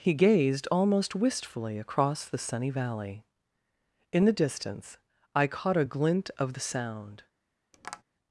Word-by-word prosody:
He 180 -4 +2
gazed 140 -7 +5
almost 195 +3 +3
wistfully 120 - -2
across 140 +7 -1
the 135 - -6
sunny 125 +2 -3
valley. 110 -6 -6 0.9
In 175 +3 +5
the 225 - +7
distance 160 - -3 0.4
I 145 0 +5
caught 185 +6 -2
a 155 - +4
glint 155 +7 0
of 135 -2 -2
the 135 - -11
Sound. 110 -6 -6
140 Hz, 130 wpm, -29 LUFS, 120-180 Hz, 0.9 s, the